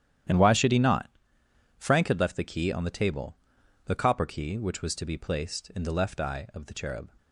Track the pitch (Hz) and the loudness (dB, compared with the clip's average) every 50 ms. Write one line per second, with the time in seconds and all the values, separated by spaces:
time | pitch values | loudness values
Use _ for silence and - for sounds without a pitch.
0 | _ _ _ _ _ - 92 90 95 104 113 - - 123 123 123 127 131 95 62 | _ _ _ _ _ 2 6 6 8 8 8 6 4 4 4 4 4 4 2 0
1 | - - _ _ _ _ _ _ _ _ _ _ _ _ _ _ - - 135 160 | -2 -10 _ _ _ _ _ _ _ _ _ _ _ _ _ _ 0 2 4 4
2 | 170 - 117 85 90 90 - - 90 - - 80 82 92 - 85 85 85 - - | 4 2 2 2 2 0 0 -4 -6 -4 -2 -2 0 0 0 -2 -4 -4 -2 0
3 | 107 98 78 71 62 58 - _ _ _ _ _ _ _ _ _ _ - 92 - | -2 -2 -2 -4 -8 -10 -12 _ _ _ _ _ _ _ _ _ _ -4 -4 2
4 | - 123 123 - 85 - - - 73 76 92 117 113 92 - - - 80 - - | 2 2 2 2 -2 -4 -4 -8 -6 -6 -4 -4 -4 -4 -4 -4 -6 -6 -6 -6
5 | 78 80 80 76 - - 87 73 76 85 - - - - - 90 82 80 80 87 | -6 -6 -6 -6 -4 -4 -2 -2 -2 -6 -8 -12 -12 -10 -8 -6 -4 -2 0 0
6 | 95 98 - - 78 69 67 67 - - - 78 73 - - - - 73 64 - | -2 -2 -2 -6 -6 -4 -6 -8 -10 -10 -12 -14 -14 -12 -12 -10 -8 -8 -8 -8
7 | - - _ _ _ _ | -10 -14 _ _ _ _